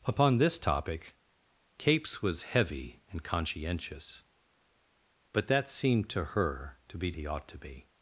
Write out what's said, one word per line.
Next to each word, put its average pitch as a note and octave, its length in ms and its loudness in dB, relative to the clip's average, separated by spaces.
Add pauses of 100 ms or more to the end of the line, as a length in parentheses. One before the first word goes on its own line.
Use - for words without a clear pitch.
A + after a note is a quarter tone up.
Upon C3+ 320 4
this D#3+ 200 4
topic D#2 580 -2 (640)
Capes - 460 2
was F2 260 -2
heavy D2 520 0 (100)
and E2 120 -4
conscientious, E2 1000 -4 (1080)
but G#2+ 140 0
that C3+ 240 2
seemed A#2+ 400 2
to F2 240 -2
her C#2 540 0
to - 100 -12
be F2 160 -2
he D#2 100 -8
ought D2 220 -6
to - 120 -14
be. C#2 300 -16 (140)